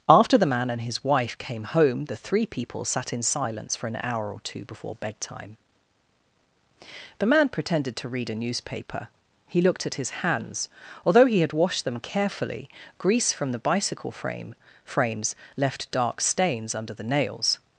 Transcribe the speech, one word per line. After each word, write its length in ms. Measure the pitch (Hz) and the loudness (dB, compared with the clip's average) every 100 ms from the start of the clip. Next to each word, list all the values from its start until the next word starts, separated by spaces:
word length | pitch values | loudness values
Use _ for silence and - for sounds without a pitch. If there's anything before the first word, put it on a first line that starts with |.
| - | 10
After 280 | 165 233 247 | 8 10 4
the 80 | |
man 240 | 170 123 123 | 4 2 0
and 120 | 120 | -2
his 220 | 117 110 | -4 -4
wife 340 | 131 139 120 - | 2 2 0 -6
came 260 | - 113 | -8 -8
home 420 | 107 160 147 127 | -2 4 4 4
the 120 | 143 - | -6 -8
three 280 | - 202 | -2 -2
people 380 | 226 - 117 - | 0 -4 -6 -6
sat 300 | 110 131 - | -4 -4 -4
in 80 | 120 | -4
silence 540 | 117 143 123 110 113 | -2 -2 -4 -6 -8
for 120 | - 113 | -6 -4
an 100 | 113 | -4
hour 260 | 120 117 104 | -4 -4 -4
or 120 | 104 | -8
two 220 | - 110 | -10 -10
before 300 | 104 110 110 | -12 -10 -10
bedtime. 600 | 113 - 107 - 110 101 110 _ _ _ _ _ _ _ _ _ _ _ _ - - - _ | -8 -8 -8 -12 -12 -14 -18 _ _ _ _ _ _ _ _ _ _ _ _ -18 -18 -18 _
The 60 | |
man 220 | 202 311 285 | 4 4 4
pretended 460 | - - 160 131 113 | 0 0 0 0 -6
to 120 | 127 | -6
read 200 | 127 113 | -4 -4
a 60 | |
newspaper. 720 | 110 120 120 - 98 - 113 107 _ _ _ _ | -4 -4 -6 -8 -10 -8 -10 -10 _ _ _ _
He 140 | 175 | 2
looked 240 | 180 - | 4 2
at 100 | 143 | -6
his 140 | - 123 | -6 -6
hands. 580 | - 175 127 113 - - - - - | -4 -2 -2 -4 -10 -10 -12 -20 -2
Although 220 | - 190 262 | 4 8 8
he 140 | 208 | 6
had 120 | 151 | 2
washed 320 | 156 175 - | 2 0 0
them 160 | - 120 | -4 -6
carefully 680 | - 202 202 - 117 120 120 - - _ | -4 -2 -2 -2 -6 -6 -12 -18 -20 _
grease 340 | 175 240 - | 0 2 0
from 200 | - 139 | -2 -4
the 60 | 120 | -2
bicycle 520 | 143 185 - - 127 | 0 0 0 -6 -8
frame 440 | - 127 120 113 - _ - | -6 -8 -8 -12 -16 _ -20
frames 520 | - - 120 110 107 - - - | -4 0 0 0 -6 -8 -14 0
left 360 | 135 - - | 0 0 -4
dark 280 | 127 120 - | 0 0 0
stains 540 | - - 185 117 110 | -2 2 0 0 -4
under 200 | - 110 | -6 -6
the 100 | 107 | -6
nails. 560 | 110 143 107 117 - - _ | 0 0 0 -2 -2 -2 _